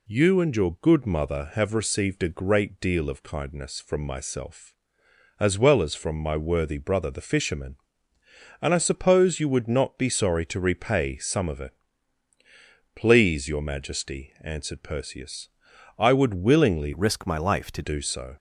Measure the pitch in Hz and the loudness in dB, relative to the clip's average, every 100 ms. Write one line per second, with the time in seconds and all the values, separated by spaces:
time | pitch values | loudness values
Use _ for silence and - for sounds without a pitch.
0 | - 107 170 190 170 110 90 82 160 160 | -6 2 4 4 2 2 0 2 4 4
1 | 113 80 71 71 71 - 104 110 - - | 4 -2 -2 -4 -6 -2 0 0 -2 -2
2 | 98 - 90 - 92 104 104 - 95 87 | -2 -2 -4 -4 2 2 2 -4 -2 0
3 | 71 67 - 78 69 73 67 - - 76 | -2 -6 -8 -8 -8 -10 -12 -14 -6 -6
4 | 73 65 - - 69 - - _ _ _ | -4 -8 -8 -10 -10 -16 -20 _ _ _
5 | _ _ _ _ 104 98 131 131 76 - | _ _ _ _ 0 4 6 6 2 -4
6 | 82 78 78 78 78 85 78 73 71 95 | -6 -4 -2 -2 0 0 0 -6 -2 -2
7 | 73 69 - 151 - 73 67 - _ _ | -2 -8 -4 -4 -2 -8 -10 -16 _ _
8 | _ _ _ - - - 143 175 - 170 | _ _ _ -20 -20 -4 0 0 0 0
9 | 185 185 185 156 151 131 113 123 131 - | 4 6 4 2 0 0 2 0 0 -2
10 | 127 - 98 82 82 98 92 87 - 104 | -2 0 0 0 -2 -2 -2 -2 -2 0
11 | 69 69 - 104 87 67 65 _ _ _ | 0 -4 -6 -4 -4 -6 -12 _ _ _
12 | _ _ _ _ _ - - _ _ - | _ _ _ _ _ -20 -20 _ _ -2
13 | 110 120 98 76 71 73 73 71 69 76 | 6 8 6 2 -4 -4 -4 -8 -8 -10
14 | - 69 65 _ - 78 - - - 76 | -8 -12 -12 _ -10 -8 -10 -12 -8 -10
15 | - - 65 - - _ _ - - - | -8 -14 -14 -16 -18 _ _ -20 -20 0
16 | 113 135 135 92 98 156 135 80 73 71 | 4 4 2 2 4 6 4 2 -2 -2
17 | 104 - 98 78 87 82 - - 76 73 | -2 -2 -4 -2 0 -2 -4 -10 -6 -6
18 | - - 62 - | -6 -8 -10 -14